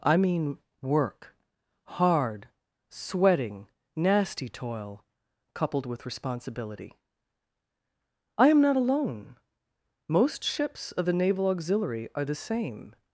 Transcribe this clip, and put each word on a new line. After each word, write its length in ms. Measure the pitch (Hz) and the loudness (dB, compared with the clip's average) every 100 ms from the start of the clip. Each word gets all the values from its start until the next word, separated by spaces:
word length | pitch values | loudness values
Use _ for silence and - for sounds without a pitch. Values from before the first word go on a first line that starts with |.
I 140 | - 175 | 4 4
mean 400 | 190 175 151 139 _ _ | 4 2 -2 -6 _ _
work, 540 | 131 151 120 _ - _ _ _ _ _ | 0 2 0 _ -20 _ _ _ _ _
hard, 640 | - - 180 165 123 107 - _ _ _ _ | -16 2 4 4 0 -6 -14 _ _ _ _
sweating, 760 | - - 185 190 170 113 101 107 _ _ | -16 -6 4 4 4 0 -6 -16 _ _
nasty 540 | - 175 202 196 - 131 | -2 2 2 0 -6 -10
toil, 560 | - 123 113 104 101 _ _ _ _ _ | -8 -8 -6 -8 -12 _ _ _ _ _
coupled 320 | - 156 139 | -4 -2 -2
with 200 | 127 120 | -4 -8
responsibility. 880 | 123 - 135 123 - 117 110 104 92 - _ _ _ _ _ _ _ _ _ _ _ _ _ - | -8 -8 -6 -6 -8 -8 -10 -10 -14 -18 _ _ _ _ _ _ _ _ _ _ _ _ _ 4
I 100 | 277 | 6
am 140 | 302 | 8
not 140 | 285 | 6
alone. 600 | 269 247 285 247 110 104 - _ _ _ _ _ _ - | 4 2 0 -2 -6 -12 -20 _ _ _ _ _ _ 0
Most 360 | 160 285 - | 2 2 0
ships 480 | - - 294 - - | -6 -4 -4 -6 -8
of 160 | - 175 | -2 0
the 80 | |
naval 340 | 175 185 190 190 | 2 2 2 0
auxiliary 600 | 185 156 208 175 113 113 - | 0 0 0 0 -4 -6 -6
are 80 | |
the 120 | 143 147 | -4 -4
same. 600 | - 226 175 104 104 - _ | -4 -4 -4 -8 -14 -20 _